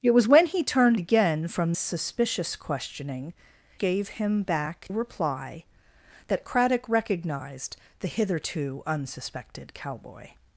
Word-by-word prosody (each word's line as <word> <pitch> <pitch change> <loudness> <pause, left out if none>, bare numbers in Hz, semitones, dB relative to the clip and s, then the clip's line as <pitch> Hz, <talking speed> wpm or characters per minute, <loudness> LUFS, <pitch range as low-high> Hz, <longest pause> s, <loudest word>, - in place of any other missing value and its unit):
It 245 - +6
was 240 -2 +6
when 305 +6 +10
he 340 +1 -1
turned 245 -5 +5
again 170 -4 +3
from 170 -1 0
suspicious 180 +2 0
questioning 140 +1 -7 0.4
gave 195 +1 0
him 210 -1 -1
back 160 -4 -3
reply, 165 - -4 0.6
that - - -1
Craddock 250 -1 +2
recognized 170 - -2 0.2
the 185 - -3
hitherto 160 -9 -2
unsuspected 150 -4 -7
cowboy. - - -11
180 Hz, 115 wpm, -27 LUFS, 155-230 Hz, 0.6 s, when